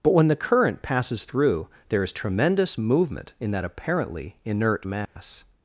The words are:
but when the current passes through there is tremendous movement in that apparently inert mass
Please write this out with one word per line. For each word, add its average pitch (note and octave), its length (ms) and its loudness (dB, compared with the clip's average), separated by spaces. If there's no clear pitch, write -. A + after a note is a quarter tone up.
but E3 120 4
when D#3+ 140 6
the D3+ 60 4
current A#3+ 480 2
passes B2 440 -2
through A#2+ 420 0
there G2+ 120 2
is F#2 120 -4
tremendous D3+ 640 0
movement B2+ 640 -2
in A2 100 -4
that F#2+ 140 -2
apparently F2+ 800 -6
inert G#2+ 420 0
mass - 640 -10